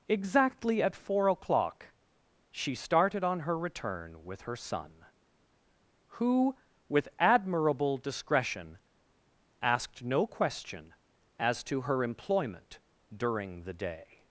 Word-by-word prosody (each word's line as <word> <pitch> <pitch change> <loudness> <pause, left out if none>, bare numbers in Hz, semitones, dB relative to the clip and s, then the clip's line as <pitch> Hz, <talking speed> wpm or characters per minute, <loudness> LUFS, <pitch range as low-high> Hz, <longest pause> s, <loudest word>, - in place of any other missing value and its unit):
Exactly 225 +2 +3
at - - +2
four 200 0 +2
o'clock 185 - 0 0.6
she 135 - -3
started 185 - +3
on 180 -1 +1
her 170 +2 -1
return 85 - -7
with 95 +2 -11
her 120 0 -7
son, 80 -6 -8 1.1
who, 255 +3 +3 0.3
with 145 0 +3
admirable 155 - +4
discretion, 125 - -2 0.8
asked 120 +1 0
no 130 +2 +2
question 80 +1 -4 0.5
as 120 +1 +1
to 135 -2 -3
her 130 0 0
employment 120 - -3 0.4
during 100 -6 -3
the 95 +1 -9
day. 85 -1 -9
135 Hz, 110 wpm, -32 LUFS, -, 1.1 s, admirable